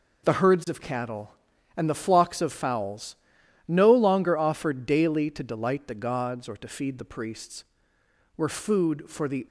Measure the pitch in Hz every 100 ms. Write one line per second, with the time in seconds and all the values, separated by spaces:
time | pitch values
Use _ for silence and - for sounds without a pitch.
0 | _ _ - 151 190 185 165 - - 127
1 | 117 107 104 _ _ _ _ - 160 147
2 | - 180 175 - 160 - 139 120 98 104
3 | - - _ _ _ _ - 170 214 247
4 | 208 190 175 156 156 151 165 131 120 151
5 | 165 156 151 151 123 113 117 143 - 107
6 | 117 123 123 123 120 101 113 - 135 127
7 | 110 - 113 107 - - _ _ _ _
8 | _ _ _ - 151 - - 208 165 147
9 | - - 147 135 -